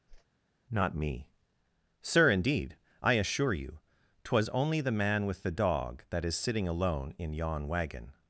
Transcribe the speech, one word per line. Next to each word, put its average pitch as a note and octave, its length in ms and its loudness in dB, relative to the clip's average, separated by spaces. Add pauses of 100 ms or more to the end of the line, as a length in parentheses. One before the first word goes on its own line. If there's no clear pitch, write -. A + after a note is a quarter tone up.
(720)
not G2 240 0
me, D2 360 -4 (680)
sir, D#3+ 300 6
indeed, F#2+ 460 0 (240)
I B2 140 4
assure A#2 400 0
you: D2 240 -8 (460)
'Twas A2 240 2
only D#3 320 0
the C3 100 -2
man G#2 360 0
with F#2+ 180 -4
the F#2 80 0
dog D2+ 580 0
that E2+ 140 -2
is E2+ 100 -2
sitting A2 320 -2
alone E2+ 540 -2
in D#2 140 -4
yon D#2 340 -2
wagon. C#2+ 440 -4 (180)